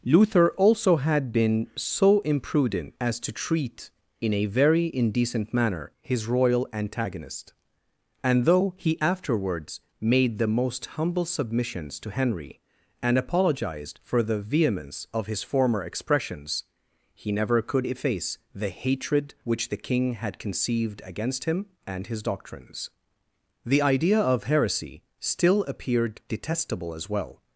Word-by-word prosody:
Luther 175 - +7
also 205 -1 +6
had 150 -3 +1
been 110 -1 +2
so 200 +1 +4
imprudent 145 - 0
as 120 -2 -1
to - - -4
treat 150 +2 -3 0.3
in 110 -2 0
a 105 +1 +1
very 155 +10 +4
indecent 120 -2 0
manner 105 - 0
his 115 -4 -2
royal 125 +1 +3
antagonist; 105 -5 -6 0.7
and 125 -1 +3
though 185 +2 +5
he 160 -3 0
afterwards 110 - -1 0.2
made 120 0 +3
the 115 - +1
most 125 +3 -1
humble 175 +2 0
submissions 115 - -3
to 110 - -9
Henry, 115 - -3 0.4
and 120 +1 +3
apologized 130 - -1
for 120 -1 +1
the 110 -1 -1
vehemence 105 - 0
of 110 -2 -2
his 110 -3 -3
former 125 -8 +1
expressions, 75 -2 -2 0.5
he 105 - -8
never 110 +3 +2
could 130 +3 -1
efface 125 - -2 0.2
the 100 0 -3
hatred 135 +7 -1
which 115 0 -1
the - - -3
king 125 -1 0
had 105 -2 -6
conceived 110 +2 -2
against 115 +8 -4
him 170 +5 -1 0.2
and 95 0 -6
his 110 -2 -5
doctrines. - - -7 0.7
The 140 +4 +4
idea 155 +10 +4
of 130 - +2
heresy 145 -9 0 0.2
still 190 +4 +3
appeared 115 - -2
detestable 110 - -3
as 80 +5 -8
well 105 -1 -4
120 Hz, 135 wpm, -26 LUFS, 110-145 Hz, 0.7 s, Luther